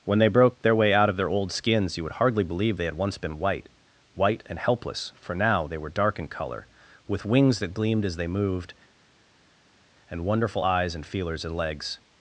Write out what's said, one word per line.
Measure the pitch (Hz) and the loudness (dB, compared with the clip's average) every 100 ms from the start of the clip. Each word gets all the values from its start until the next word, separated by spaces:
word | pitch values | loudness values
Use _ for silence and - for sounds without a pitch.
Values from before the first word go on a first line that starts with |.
When | - 104 | 2 4
they | 110 | 6
broke | 110 127 - | 6 4 4
their | 113 | 2
way | 113 107 | 4 4
out | 101 104 | 4 4
of | 92 | 2
their | 87 | -2
old | 101 98 | -2 -2
skins | - 113 113 92 | -4 0 2 0
you | 85 | -4
would | 78 | -8
hardly | - 123 107 | 0 0 2
believe | 85 87 110 90 | -2 -2 -2 -2
they | 85 | -4
had | 76 | -2
once | 101 - | -4 -4
been | 85 76 | -8 -4
white | 95 92 - _ _ _ _ | -4 -4 -8 _ _ _ _
white | - 98 117 - | 0 2 2 -6
and | 92 | -4
helpless, | - 123 - - - - | -2 -2 -4 -8 -12 -14
for | - | -8
now | 90 110 98 76 | 0 2 2 -2
they | 80 | -6
were | 76 | -6
dark | 92 104 - | 0 0 0
in | 76 | -10
colour, | - 67 57 - _ - - - | -8 -8 -8 -14 _ -20 -20 -6
with | 101 | -6
wings | 101 127 135 113 | 2 4 4 2
that | 95 | -4
gleamed | 98 110 110 | -2 0 0
as | 101 82 | -2 -4
they | 85 | -4
moved, | 98 101 92 87 - _ _ _ _ _ _ _ _ _ _ _ _ _ | 0 0 -2 -6 -20 _ _ _ _ _ _ _ _ _ _ _ _ _
and | 85 | -6
wonderful | 87 110 113 101 | 0 0 0 0
eyes | 92 90 90 | 2 2 0
and | 82 73 | -4 -6
feelers | 98 85 78 | -4 -4 -4
and | 82 82 | -4 -4
legs. | 82 76 - - _ _ | -4 -4 -10 -14 _ _